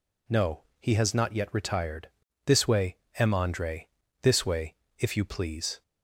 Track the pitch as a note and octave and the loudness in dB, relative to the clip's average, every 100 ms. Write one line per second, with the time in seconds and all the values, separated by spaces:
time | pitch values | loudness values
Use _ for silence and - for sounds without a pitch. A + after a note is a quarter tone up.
0 | _ _ _ A2+ F2+ D#2 _ _ - G#2+ | _ _ _ 0 0 -4 _ _ 0 2
1 | G#2+ A#2 A2+ A2+ G2+ A2 - F#2+ E2 D#2 | 2 0 -2 -2 -4 -4 -2 -4 -4 -8
2 | - _ _ _ - C#3 - G#2+ F#2+ - | -14 _ _ _ 2 2 4 2 0 -6
3 | _ - A2+ G2 F2+ E2+ E2+ D#2+ - _ | _ -2 0 2 0 -2 -6 -6 -14 _
4 | _ _ B2+ - G2 E2 D#2+ _ _ _ | _ _ 2 2 0 -2 -4 _ _ _
5 | G#2 G#2+ F#2+ - E2+ D#2+ - - _ _ | -4 -2 -4 -4 -6 -6 -8 -10 _ _